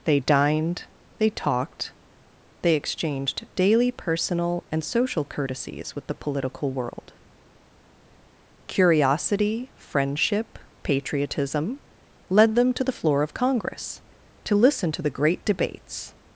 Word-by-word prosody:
They 150 -3 +4
dined, 150 +5 +2 0.3
they 220 0 +4
talked, 125 -11 -3 0.7
they 170 -2 +4
exchanged 140 -2 -2
daily 225 +6 +4
personal 175 -3 -1
and 160 0 -1
social 235 - 0
courtesies 135 -3 -6
with - - -9
the - - -4
political 140 -1 -3
world. 125 -2 -7 1.5
Curiosity, 190 - +3
friendship, 150 +11 -1 0.2
patriotism, 145 - -1 0.5
led 215 +3 +6
them 245 +1 +4
to 260 - -1
the 260 - 0
floor 150 - +1
of 150 - -4
Congress 250 -2 -2 0.4
to 205 - +1
listen 210 - +4
to 175 - -4
the 150 - +1
great 150 +6 0
debates. 205 -4 -3
165 Hz, 115 wpm, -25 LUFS, 145-215 Hz, 1.5 s, led